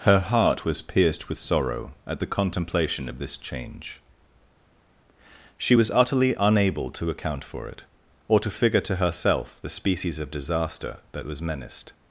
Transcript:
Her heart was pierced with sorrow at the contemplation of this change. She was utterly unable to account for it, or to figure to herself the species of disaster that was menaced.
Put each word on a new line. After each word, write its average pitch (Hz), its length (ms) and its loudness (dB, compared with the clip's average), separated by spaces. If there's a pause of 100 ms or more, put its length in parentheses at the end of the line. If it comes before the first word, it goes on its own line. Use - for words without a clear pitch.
Her 98 140 8
heart 98 460 2
was 80 160 -2
pierced - 480 2
with 73 100 -6
sorrow 62 560 -2 (140)
at - 140 -6
the 90 60 0
contemplation 85 800 -2
of 62 120 -10
this 69 200 -6
change. - 640 -12 (1600)
She - 160 2
was 113 200 6
utterly 127 420 2
unable 98 580 2
to 85 180 -4
account 76 340 -4
for 57 240 -10
it, - 160 -14 (440)
or 107 120 6
to 104 100 -2
figure 110 300 4
to 92 160 -2
herself 87 680 0
the 80 80 -8
species 87 480 0
of 73 140 -6
disaster 78 640 -4 (160)
that 73 140 -8
was 73 160 -6
menaced. 71 500 -8 (180)